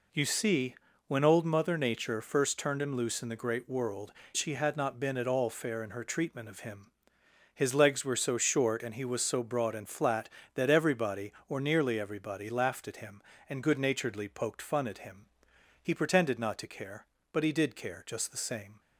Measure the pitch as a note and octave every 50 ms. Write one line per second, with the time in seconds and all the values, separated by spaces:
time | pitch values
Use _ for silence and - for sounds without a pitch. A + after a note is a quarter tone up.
0 | _ _ _ D3+ C#3+ - - - - G#3+ F#3+ C#3 B2+ B2+ - - _ _ _ _
1 | _ _ C#3 C3+ C#3+ D3+ D#3+ E3+ D#3+ E3 D#3+ D#3+ D#3+ F3+ F3 D#3+ C#3 A#2+ A2+ -
2 | - - A2+ A2 - - - D3 C#3 - - - - D3 C#3+ C#3 C#3+ C#3+ C#3 B2
3 | A#2+ A2+ - - C3 A#2 A#2 A2 - A#2+ A#2 B2 - - B2 B2+ A#2+ A2 G2 G2
4 | G#2 - - - - - - - - E3 C#3+ B2+ D3+ D3+ C#3+ D3+ C#3 C3+ B2+ B2
5 | C#3 C3+ C3+ B2+ A#2+ B2+ B2+ C3 B2+ A2+ - - - B2 A2+ A2+ A2 G#2+ G2+ A#2+
6 | A2 - - - E3 D#3+ - B2 A2 G#2+ G2+ - - A#2 G2+ G2+ G2+ _ _ _
7 | _ _ _ _ _ _ _ _ _ _ _ - C#3+ B2+ B2+ C#3+ D3 C#3+ C#3 C3
8 | - C3+ B2 - - - B2 A2+ - - - D3+ B2+ A2+ A2 A2+ A#2+ A#2 G#2+ B2+
9 | C3+ B2 B2 A2+ - - - B2+ A#2+ A2 B2 A#2+ A#2 A2+ G#2+ G#2+ G#2 - - -
10 | D3+ C3 A2+ A2+ - - - - - _ _ - B2+ B2+ D3 D#3+ D#3+ D#3+ C3+ A#2
11 | A#2 G#2 G2 G2 G2+ G#2 - - - _ D3+ C3+ C#3 D3 D#3 E3 D3 B2+ A2+ A2
12 | G#2 G2 G#2 G2+ F#2+ A2 G2 F#2+ G#2 G#2+ A#2 B2 B2 C3 B2 - - A2 - -
13 | A2+ G#2 G2+ G2 _ - - - - - C#3+ C3+ B2 D#3 D3 C3+ C3+ C3+ C3 -
14 | - B2 G#2 G#2 G#2 G2+ _ - A#2+ A2+ - - - - D3+ D3 C3+ A2 F#2+ -
15 | - G#2 F#2 G2 G#2 _ _ _ _ _ _ _ _ _ _ _ _ - E3+ -
16 | D#3 - - F#3 F3 C#3 A#2+ G#2+ A#2 G#2+ F#2+ - - - - - G#2 F#2+ G2+ A2
17 | - _ _ _ _ _ - D#3+ D3+ D#3 D3 D#3+ D#3 C3 - - - G#2 E2+ F#2+
18 | - - A#2+ A2 - - - - - - B2+ A2 G2 G2+ A2 G#2+ _ _ _